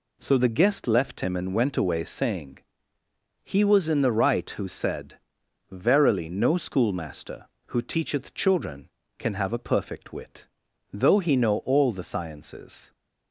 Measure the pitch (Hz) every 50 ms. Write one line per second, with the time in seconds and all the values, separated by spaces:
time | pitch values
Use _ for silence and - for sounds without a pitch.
0 | _ _ _ _ - - 139 127 123 123 113 120 175 208 202 - - 120 110 120
1 | 135 - - - - 95 92 90 92 92 92 110 123 143 135 135 104 90 85 82
2 | 82 - - - 143 120 101 87 76 67 67 - _ _ _ _ _ _ _ _
3 | _ _ _ _ _ _ _ _ _ - - 196 208 202 208 196 165 156 156 147
4 | 139 127 110 110 123 143 120 92 - - - - 98 92 - - - 101 85 73
5 | 71 71 - _ _ _ _ _ _ _ _ _ _ _ 95 92 92 117 131 147
6 | 147 127 104 90 82 82 87 98 113 131 170 170 - - - 139 120 107 92 87
7 | 80 76 - - - - 69 55 - _ _ _ _ _ - 120 117 - - 165
8 | 156 - - 135 123 - _ - - 190 190 165 110 85 71 71 73 - _ _
9 | _ _ _ _ - 113 101 95 98 95 110 120 _ - 131 101 - - - -
10 | _ - - 71 64 - _ - - _ _ _ _ _ _ _ _ _ - 101
11 | 117 147 190 208 170 165 139 127 120 110 104 - - 127 131 147 143 127 101 92
12 | 87 - - 95 85 82 76 73 - - - 53 50 - - - - - _ _
13 | _ _ _ _ _ _